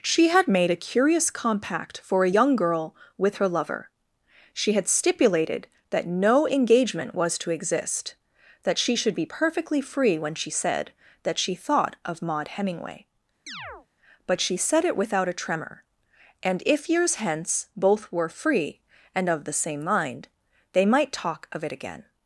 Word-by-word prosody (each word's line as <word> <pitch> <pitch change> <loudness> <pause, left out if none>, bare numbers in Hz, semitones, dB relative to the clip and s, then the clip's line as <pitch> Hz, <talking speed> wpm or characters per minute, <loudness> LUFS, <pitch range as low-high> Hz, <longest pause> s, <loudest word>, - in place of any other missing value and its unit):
She 335 -1 +5
had 375 -4 +5
made 180 -5 +3
a 175 0 -2
curious 305 +6 +4
compact 205 -7 -4
for 190 -1 +1
a 185 - +3
young 240 +8 +5
girl 165 -6 -1 0.2
with 195 +1 0
her 195 -1 +2
lover. 165 -4 -4 0.6
She 210 - +1
had 195 -2 0
stipulated 245 - +3 0.2
that - - -1
no 210 - +4
engagement 235 -10 +3
was 170 -1 0
to 170 - -5
exist, 165 +2 -2 0.5
that - - 0
she 245 - +3
should 225 -2 +1
be 165 - -3
perfectly 320 - -1
free 260 - +1
when 155 0 -5
she 155 - -5
said - - -1 0.3
that - - -3
she 190 -2 +1
thought 290 +10 0
of 175 0 -8
Maud 155 -3 -4
Hemingway, 195 -4 -7 1.2
but 185 -1 0
she 185 - +1
said 315 - +3
it 325 - 0
without 195 -2 0
a 175 - -3
tremor 165 -4 -6 0.6
and 185 -2 -1
if 295 +2 +2
years 340 0 +3
hence 170 -5 -2
both 200 +1 +1
were 170 -2 -1
free 315 - -2 0.3
and 185 -1 0
of 165 -3 -1
the 150 - -6
same 150 -2 -1
mind 210 +5 -2 0.4
they 185 +1 +4
might 270 +6 +4
talk - - -6
of - - -8
it - - -6
again. - - -12
195 Hz, 165 wpm, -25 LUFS, 170-265 Hz, 1.2 s, She